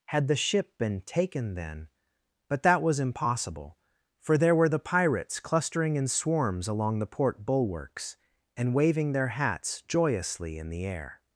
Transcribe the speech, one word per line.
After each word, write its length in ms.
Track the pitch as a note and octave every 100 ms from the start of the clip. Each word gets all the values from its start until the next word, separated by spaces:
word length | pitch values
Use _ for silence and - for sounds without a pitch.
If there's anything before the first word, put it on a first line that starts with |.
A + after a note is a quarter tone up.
Had 220 | - D3+ C#3
the 80 |
ship 420 | C#3+ - G3+ - _
been 240 | A2 G2
taken, 520 | - E3 F3+ C#3+ A2
then? 360 | F2+ E2 D#2 D#2+ _ _ _ _ _ _
But 160 | C#3
that 180 | F3+ F3
was 180 | D#3+ C#3+
impossible, 760 | C3 - D3 A#2+ - D#2 D2 - _ _ _ _
for 180 | - D#3
there 180 | E3
were 140 | E3 D#3+
the 100 | D3+
pirates 600 | - F3+ F3 G#2 - -
clustering 560 | - D#3+ - E3+ D#3+
in 120 | D3 C3+
swarms 600 | - D#3 D#3+ A#2 F2+ F2+
along 320 | G#2+ G#2+ G#2+
the 80 | G#2+
port 380 | - C3+ -
bulwarks, 720 | G#2 C3+ A2+ E2 C#2 - - - _ _ _ -
and 180 | B2
waving 380 | B2+ D#3 D#3 D3
their 160 | C3+ C3
hats 520 | A2 C3+ F2 - -
joyously 760 | - E3+ D#3+ G#2+ D#2+ - E2+ D#2+
in 120 | D#2+
the 160 | E2+
air. 360 | F#2+ F2 C2+ - _